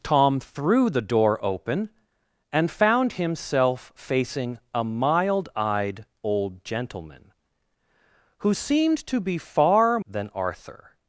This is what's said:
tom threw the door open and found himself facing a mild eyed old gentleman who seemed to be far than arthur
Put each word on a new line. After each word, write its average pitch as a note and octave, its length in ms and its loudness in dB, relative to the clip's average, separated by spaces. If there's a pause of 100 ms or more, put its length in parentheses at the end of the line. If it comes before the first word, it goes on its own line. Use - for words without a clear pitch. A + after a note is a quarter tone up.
tom C#3 360 4
threw A3 500 0
the C3+ 120 0
door A2 420 2
open A#2 460 -4 (600)
and D#3+ 180 2
found A#3+ 440 2
himself C#3 840 -2
facing B2+ 640 -4 (140)
a A#2+ 100 0
mild D#3+ 720 0
eyed G#2 500 -2 (180)
old G2+ 400 -4
gentleman F#2+ 720 -8 (1040)
who G#3 140 2
seemed D#4 540 0
to B3+ 120 -2
be F3+ 180 -4
far G#3+ 680 2
than G#2 280 -6
arthur - 600 -8 (140)